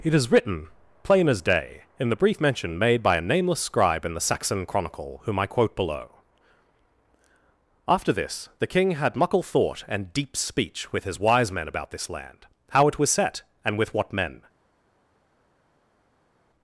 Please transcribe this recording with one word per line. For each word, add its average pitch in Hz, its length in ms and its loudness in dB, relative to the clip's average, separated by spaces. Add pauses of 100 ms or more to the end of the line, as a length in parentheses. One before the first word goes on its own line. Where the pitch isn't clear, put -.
It 160 120 2
is 131 160 4
written 92 380 2 (340)
plain 185 260 4
as 101 140 0
day 71 380 0 (180)
in 123 100 0
the 110 60 2
brief 196 260 0
mention 104 380 -2
made 117 240 2
by 92 140 4
a 82 100 -2
nameless 175 320 0
scribe 85 440 2
in 82 120 -6
the 82 120 -4
Saxon 101 380 -2
Chronicle, 80 600 -6
whom 101 120 -2
I 98 80 0
quote 110 300 0
below" 73 340 -4 (1800)
After 175 240 2
this - 380 -6 (100)
the 110 80 -2
King 190 240 0
had 147 260 -2
muckle 175 260 0
thought 92 460 0
and 101 240 -6
deep 143 240 -4
speech - 560 -6
with 98 100 -4
his 95 160 -8
wise 113 320 4
men 85 160 -6
about 76 240 -8
this - 180 -10
land, 69 380 -14 (220)
how 143 180 6
it 147 100 0
was 147 140 2
set, - 300 -2 (240)
and 107 120 0
with 107 160 0
what 104 200 -2
men. 82 300 -4 (2250)